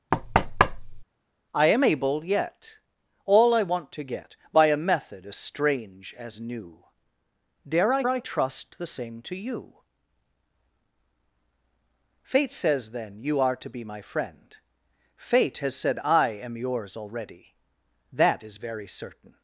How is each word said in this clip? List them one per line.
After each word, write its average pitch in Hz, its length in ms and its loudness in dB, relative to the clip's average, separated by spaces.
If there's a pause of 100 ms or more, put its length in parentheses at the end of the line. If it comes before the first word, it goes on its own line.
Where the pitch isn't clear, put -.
(1500)
I 151 140 6
am 240 160 4
able 147 400 2
yet - 540 -4 (480)
All 233 300 6
I 220 80 2
want 175 300 -4
to 151 100 -8
get 120 320 -10 (160)
By 156 160 8
a 151 100 4
method 147 480 -2
as 101 100 -8
strange 113 800 -2
as 113 240 -10
new: 113 440 -10 (840)
Dare 175 240 2
I 269 160 0
I 254 120 -2
trust - 580 -2
the 175 100 -6
same 117 360 -4
to - 120 -8
you?" 196 440 -10 (2500)
Fate 277 300 0
says, 135 380 2
then, 107 280 -8
you 139 220 0
are 127 160 2
to - 140 -12
be 120 120 -8
my 107 200 -12
friend. - 540 -8 (600)
Fate 226 420 0
has 139 160 -2
said 131 300 0
I 151 240 4
am 113 260 -8
yours 117 420 -4
already. 104 580 -10 (580)
That 143 300 2
is 107 160 -12
very 113 280 -8
certain. - 460 -10 (100)